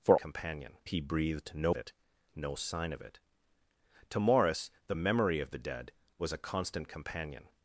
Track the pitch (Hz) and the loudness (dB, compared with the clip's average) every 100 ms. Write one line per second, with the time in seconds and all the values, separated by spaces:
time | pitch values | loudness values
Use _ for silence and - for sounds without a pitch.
0 | - 90 80 - 85 76 58 - - 90 | 8 6 6 -8 -6 -8 -10 -16 -4 -4
1 | 71 80 78 78 - 76 82 87 - _ | -2 0 0 -2 -6 -2 0 0 -4 _
2 | _ _ _ - 71 71 - 82 82 69 | _ _ _ -8 -6 -6 -6 -4 -4 -6
3 | - - _ _ _ _ _ _ _ - | -12 -20 _ _ _ _ _ _ _ -20
4 | - 107 104 127 90 80 - _ - 80 | -6 2 6 8 6 2 -8 _ -6 -2
5 | 92 117 101 80 69 69 69 62 62 _ | 2 4 2 2 -2 -6 -8 -8 -12 _
6 | _ _ 82 78 - 95 90 - 76 82 | _ _ -6 -4 -4 -4 -4 -6 -8 -10
7 | - 85 78 64 - _ | -8 -8 -8 -10 -18 _